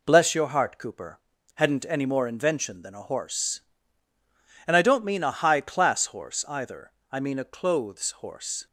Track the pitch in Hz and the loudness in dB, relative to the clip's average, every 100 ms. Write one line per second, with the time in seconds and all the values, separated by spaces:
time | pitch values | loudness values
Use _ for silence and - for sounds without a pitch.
0 | - 165 160 165 143 143 117 - 120 - | 8 6 6 0 0 0 -2 -4 -12 -10
1 | 85 82 _ _ _ - 156 139 - 156 | -14 -16 _ _ _ 0 0 0 -2 -2
2 | 135 135 120 117 151 151 - 90 95 101 | 0 0 -2 0 0 0 -6 -10 -16 -16
3 | 101 131 82 - - - _ _ _ _ | -6 -6 -4 -6 -6 -6 _ _ _ _
4 | _ _ _ _ _ - - 170 196 269 | _ _ _ _ _ -12 2 4 6 2
5 | 208 196 147 - 160 151 - - 175 - | 0 -2 -2 0 2 2 0 2 2 2
6 | - 104 67 - - 143 123 82 - _ | -4 -6 -10 -10 -8 -8 -8 -12 -18 _
7 | _ 135 139 135 127 - 185 165 107 95 | _ -6 -4 -6 -8 -4 0 0 -2 -8
8 | - - 98 - - - - | -8 -8 -14 -12 -10 -10 -10